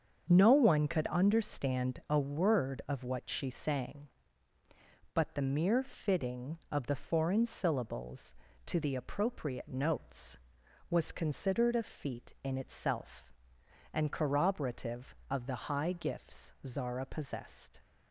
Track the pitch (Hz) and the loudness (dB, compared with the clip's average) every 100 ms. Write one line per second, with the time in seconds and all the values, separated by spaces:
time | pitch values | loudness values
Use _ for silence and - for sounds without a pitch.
0 | _ _ - 175 202 285 233 151 151 160 | _ _ 6 8 10 8 8 6 2 0
1 | - 170 196 226 - - 135 127 127 - | 0 4 4 4 0 -2 0 2 0 -4
2 | - 151 139 143 196 214 135 131 - 131 | 0 0 0 0 2 2 2 -4 -4 -4
3 | 123 127 - - 135 - - 139 123 139 | -2 -4 -4 -4 -4 -2 -2 -2 -4 -10
4 | 147 _ _ _ _ _ _ - - - | -18 _ _ _ _ _ _ -20 -20 -20
5 | - - 156 - 135 143 170 240 262 - | -4 -2 0 0 0 0 2 0 -2 -6
6 | - 180 123 123 127 165 - 143 123 139 | 0 0 0 -4 -8 -10 -4 -4 -2 -4
7 | - 160 165 208 233 - 175 139 113 120 | 0 2 4 2 2 0 0 0 -2 -6
8 | 123 127 - - - - - 170 147 131 | -8 -8 -8 -8 -20 -12 -2 0 0 -2
9 | - - 220 - 143 127 - 131 147 143 | -4 -2 -2 0 -6 -4 -6 -2 0 0
10 | - - - - - _ _ - - 170 | -4 -6 -6 -10 -18 _ _ -20 -2 2
11 | 160 - 156 143 196 185 240 233 226 - | 2 0 -2 0 0 2 2 0 -4 -6
12 | 143 120 - - 135 131 131 - 143 120 | -6 -6 -10 -8 -4 -4 -2 -2 0 -2
13 | - - - - - - - - - 160 | -6 -18 -18 -20 -20 -20 -20 -20 -6 -2
14 | 151 - 147 143 170 190 135 - 117 120 | -2 0 0 2 2 0 -4 -4 -6 -6
15 | 123 - - 139 120 123 - 143 160 175 | -10 -20 -6 -4 -4 -6 -2 -2 -2 -2
16 | 151 120 - - - - 135 123 123 123 | -4 -6 -10 -10 -10 -8 -6 -4 -2 -4
17 | 135 - 143 107 - - - - _ _ | -4 -4 -4 -6 -6 -8 -8 -14 _ _
18 | _ | _